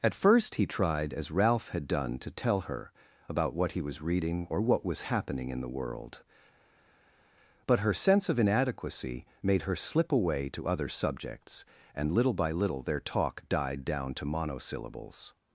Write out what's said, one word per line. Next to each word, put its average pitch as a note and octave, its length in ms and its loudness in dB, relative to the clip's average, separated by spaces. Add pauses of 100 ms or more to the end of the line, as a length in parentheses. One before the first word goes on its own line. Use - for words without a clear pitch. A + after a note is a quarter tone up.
At A2 120 2
first A3 400 4
he G#2 100 4
tried D#2 480 0
as D#2 160 -4
Ralph A2+ 400 2
had D2+ 180 -4
done C2+ 320 0
to - 120 -8
tell G#2 300 0
her A#1+ 300 -8 (360)
about D#2 260 0
what F2 180 0
he E2+ 100 -2
was C#2+ 180 -6
reading E2+ 480 0
or D#2+ 120 -2
what A2+ 240 2
was - 260 -4
happening C#2 400 -4
in B1+ 100 -4
the B1+ 140 -6
world; A#1+ 480 -8 (1400)
but A#2+ 140 4
her G#2 140 2
sense F#3+ 340 4
of B2+ 100 0
inadequacy G#2 880 0 (180)
made F#2+ 200 4
her F#2 120 0
slip - 360 0
away D#2+ 380 2
to D2+ 180 -6
other D2 220 0
subjects, - 760 -6 (280)
and D2+ 220 0
little B2 180 4
by E2+ 180 0
little E2 300 0
their D2 200 -2
talk - 460 -2
died C#2 380 -2
down C2+ 300 -2
to - 100 -8
monosyllables. B1 1120 -6 (200)